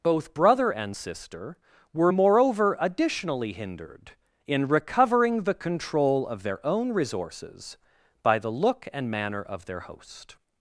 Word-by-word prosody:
Both 165 -1 0
brother 235 - +5
and 105 -2 -7
sister - - -12 0.4
were, 175 +3 +3
moreover, 205 +3 +4
additionally 175 - -2
hindered 90 -7 -14 0.3
in 140 -1 -1
recovering 235 - +3
the 200 -2 0
control 145 -6 -1
of 110 -5 -9
their 100 -2 -6
own 235 +4 -1
resources 110 - -6 0.5
by 110 0 +4
the 110 0 -6
look 245 - -1
and 130 -5 -6
manner 105 -1 -4
of 95 -3 -12
their 90 -1 -10
host. - - -18
155 Hz, 135 wpm, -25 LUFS, -, 0.5 s, brother